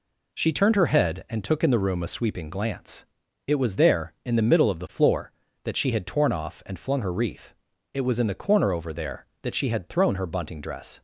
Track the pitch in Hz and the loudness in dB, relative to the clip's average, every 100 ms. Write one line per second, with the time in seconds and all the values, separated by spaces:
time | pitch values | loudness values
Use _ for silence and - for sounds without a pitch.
0 | _ _ _ - 160 156 208 202 139 139 | _ _ _ -2 -2 2 2 4 4 4
1 | 87 87 - 113 - 151 151 117 95 90 | 2 -2 -6 -6 -2 0 2 4 2 0
2 | 85 - 113 92 78 92 110 87 - - | -2 0 -2 -2 -8 -4 -4 -4 -8 -8
3 | _ _ _ _ - 143 123 95 160 87 | _ _ _ _ -2 0 0 4 4 4
4 | 78 _ 123 117 110 165 120 85 - - | -2 _ -2 2 4 4 4 0 -8 2
5 | 147 78 - _ _ _ - - 135 110 | 4 4 -4 _ _ _ -6 -2 -2 -2
6 | 90 - 147 87 76 - - 95 - 139 | -2 0 0 0 -4 -10 -10 -8 -4 -2
7 | 101 90 113 135 - _ _ _ _ 139 | -2 -2 -2 -4 -20 _ _ _ _ -4
8 | 127 120 110 92 - 202 110 87 82 80 | -2 0 0 -2 0 2 2 0 -4 -6
9 | 76 65 _ _ 127 - 110 113 90 170 | -6 -8 _ _ -6 -4 -2 -2 -2 0
10 | 190 95 90 90 80 78 71 69 - - | 0 0 -2 -4 -6 -8 -8 -8 -8 -8